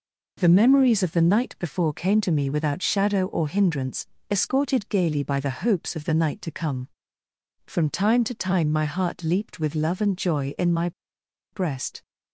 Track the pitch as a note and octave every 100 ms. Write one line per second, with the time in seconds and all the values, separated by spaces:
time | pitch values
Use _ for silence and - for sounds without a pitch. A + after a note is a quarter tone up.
0 | _ _ _ - F3 F3+ A#3+ C#4 C4 A3
1 | F3 E3+ E3 G#3+ B3 - E3 - E3 D3
2 | F#3 G#3+ G3 D3+ C#3 D3 D3+ D#3 - G3+
3 | G3+ G3 F#3 F3 D3+ F#3 F#3+ D3+ C3 -
4 | - - _ G3+ - C4+ C#4+ C4 - G3
5 | F3 D3 C#3 C#3 C#3 B2 A3+ F#3+ - D#3
6 | D3+ D#3+ D#3+ - - - D#3+ C3 C3 _
7 | _ _ _ _ _ _ - - D3+ -
8 | G#3 B3 A#3 A#3 F#3 F3+ D3+ D#3 D3+ D#3+
9 | F3+ - D#3+ F#3 - - D3+ D#3 D#3 F#3
10 | G#3 F#3 F3+ D3+ C3+ - F3 E3 F3 _
11 | _ _ _ _ _ - F3 C3+ - -
12 | _ _ _